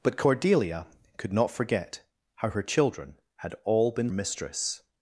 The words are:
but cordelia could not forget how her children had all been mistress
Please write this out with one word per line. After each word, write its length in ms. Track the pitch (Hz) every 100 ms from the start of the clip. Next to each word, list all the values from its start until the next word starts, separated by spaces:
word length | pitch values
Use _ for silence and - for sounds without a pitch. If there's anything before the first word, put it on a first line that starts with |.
but 140 | 127 -
cordelia 680 | 143 131 180 185 92 82 80 _ _ -
could 140 | 98
not 200 | 101 120
forget 520 | - 113 107 - - _ _ _
how 140 | _ 113
her 140 | 104
children 560 | 95 - 143 - 69 73 _ _
had 180 | 85 -
all 260 | - 110 117
been 180 | 120 120
mistress 720 | 95 98 - 69 - - - _ _